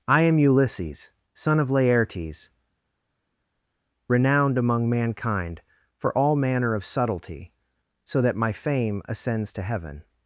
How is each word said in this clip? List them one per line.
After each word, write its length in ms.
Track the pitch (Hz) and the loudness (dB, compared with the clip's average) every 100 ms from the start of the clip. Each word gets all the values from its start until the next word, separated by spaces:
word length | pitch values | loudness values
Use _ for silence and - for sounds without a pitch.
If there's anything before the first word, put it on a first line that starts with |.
| - | 4
I 140 | 143 | 4
am 160 | 165 160 | 6 6
Ulysses 720 | 143 131 135 - 82 71 - _ _ | 6 6 2 -2 -8 -10 -16 _ _
son 260 | - - 156 | -6 0 0
of 120 | 131 | 2
Laertes, 800 | 135 127 120 110 95 80 76 - _ _ _ _ _ _ _ _ _ _ _ _ _ _ _ - | 2 4 2 2 -4 -8 -10 -16 _ _ _ _ _ _ _ _ _ _ _ _ _ _ _ 0
renowned 500 | 123 131 143 139 127 | 2 4 4 2 2
among 320 | 120 117 117 | 2 2 0
mankind 720 | 120 117 110 117 101 85 82 _ _ _ _ | 0 -2 -4 -4 -2 -4 -10 _ _ _ _
for 180 | 135 - | -2 0
all 200 | 143 147 | 0 0
manner 380 | 131 127 120 | 0 0 -2
of 100 | 110 | -2
subtlety, 680 | - 143 120 90 - 73 87 _ _ _ _ _ | -4 -4 -2 -4 -8 -16 -16 _ _ _ _ _
so 160 | - 139 | -4 0
that 160 | 123 104 | 0 0
my 160 | 113 | -2
fame 500 | 104 151 139 110 101 - | -2 -4 -2 -2 -4 -6
ascends 440 | 110 - 113 104 | -6 -4 -4 -4
to 120 | - | -6
heaven. 440 | 92 110 82 73 - _ | -6 -6 -8 -14 -18 _